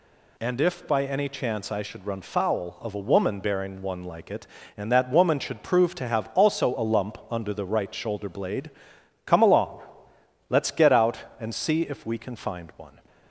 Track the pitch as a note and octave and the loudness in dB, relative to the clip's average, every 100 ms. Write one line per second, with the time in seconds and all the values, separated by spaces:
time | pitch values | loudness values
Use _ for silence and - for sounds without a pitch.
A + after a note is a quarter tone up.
0 | _ _ _ _ A#2 B2 E3 - - C#3 | _ _ _ _ -4 0 0 0 -2 0
1 | C#3 C#3 C#3+ - B2+ G#2+ - G#2 G#2 G#2+ | 0 -2 -4 -4 -2 -2 -4 -6 -6 -8
2 | F#2+ G2 - F3 F#3 A#2 F2 - A2+ G2+ | -6 -6 -4 -2 0 0 -4 -8 -8 -6
3 | G2+ F3 E3+ G2+ G2+ G2 G2 F#2+ F#2+ F2+ | 2 2 2 -2 -2 -2 -4 -6 -6 -6
4 | F2+ E2 - G#2 - - - - G#2+ B2 | -8 -10 -10 -10 -10 -20 -18 -10 2 2
5 | B2+ C#3+ F3+ D3 - A2+ - F3+ F3 - | 4 4 4 0 -4 -10 0 2 2 0
6 | A#2+ A2+ G2+ - G#3 - C3 B2 A2+ A2 | -2 -2 0 4 4 4 0 0 2 2
7 | G2 - - A#2 G#2 G2+ F#2 G#2+ G2 - | 0 -8 -6 -4 -4 -4 -2 -2 -2 -6
8 | A2+ G#2 G2+ F#2 F#2+ A2 D3+ - - - | -4 -4 -6 -6 -4 -6 -8 -20 -20 -20
9 | _ _ - F3+ G#3+ C#3+ G2 - - - | _ _ 2 4 6 6 2 -8 -18 -20
10 | - _ _ _ _ B2+ - - D3+ B2+ | -20 _ _ _ _ 0 0 4 6 6
11 | A2+ A#2 - - A2+ - - D#3+ E3 C#3 | 4 0 -16 -10 -8 -6 -2 0 -2 -6
12 | A2+ A#2 - A#2+ A#2 F2+ E2+ - D2+ D2 | -6 -6 -6 -8 -6 -8 -12 -16 -20 -20
13 | _ _ _ | _ _ _